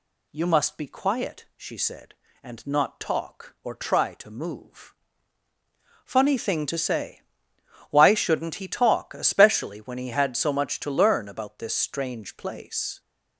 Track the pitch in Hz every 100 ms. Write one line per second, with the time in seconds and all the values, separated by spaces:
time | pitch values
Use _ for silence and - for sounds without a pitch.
0 | _ _ _ 147 175 160 - - 147 -
1 | 190 247 226 - - _ - 113 - 92
2 | - _ _ _ 127 117 139 147 131 _
3 | - - 85 _ - _ 123 117 - 180
4 | 117 92 110 110 170 120 - - - _
5 | _ _ _ _ _ _ _ _ _ _
6 | _ 254 269 269 - 165 147 165 - 160
7 | 92 - _ _ _ _ _ - - 147
8 | 165 214 - 151 165 - 185 - 240 110
9 | - - - - 208 - 113 104 110 123
10 | 127 123 139 123 156 139 139 - 147 139
11 | 208 160 101 98 107 - 113 - - -
12 | 131 120 101 - 185 113 - - - -
13 | _ _ _